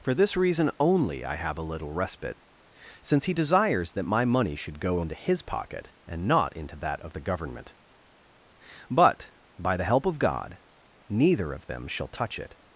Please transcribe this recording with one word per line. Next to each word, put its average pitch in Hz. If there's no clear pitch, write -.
For 131
this 190
reason 175
only 139
I 65
have 76
a 80
little 78
respite, 80
since 147
he 185
desires 160
that 95
my 107
money 120
should 76
go 90
into 80
his -
pocket -
and 85
not 117
into 78
that 73
of 85
the 78
Government. 76
But, -
by 92
the 90
help 123
of 165
God, 76
neither 110
of 67
them 62
shall -
touch -
it. -